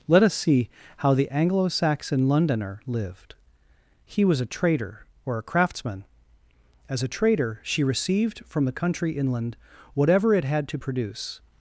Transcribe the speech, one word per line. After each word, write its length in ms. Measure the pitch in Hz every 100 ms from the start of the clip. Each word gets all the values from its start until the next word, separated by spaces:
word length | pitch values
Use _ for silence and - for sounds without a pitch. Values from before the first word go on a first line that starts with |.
| -
Let 160 | 175
us 100 | 214
see 360 | - - 135 117 - - -
how 160 | 139
the 160 | 135 139
Anglo 380 | 143 170 190 185
Saxon 600 | - 160 147 - 135 131
Londoner 540 | 147 165 113 98 101
lived. 500 | - 120 95 90 _ - _ _ _ _ _ _
He 200 | _ -
was 160 | 196 143
a 40 |
trader 600 | 127 - 175 151 98 - - _ -
or 120 | 113
a 40 |
craftsman. 640 | - 175 180 - 120 98 - _ _ _ _ _ _ _ -
As 160 | 131
a 40 | 127
trader 520 | - 220 208 117 110
she 220 | - -
received 580 | 135 123 - 190 226 - -
from 180 | 156 131
the 60 |
country 400 | - 175 170 165
inland 440 | 147 135 120 117 - - - -
whatever 400 | 139 143 190 220
it 100 | 202
had 240 | 139 151 147
to 80 |
produce. 680 | 143 135 127 107 104 - - _ _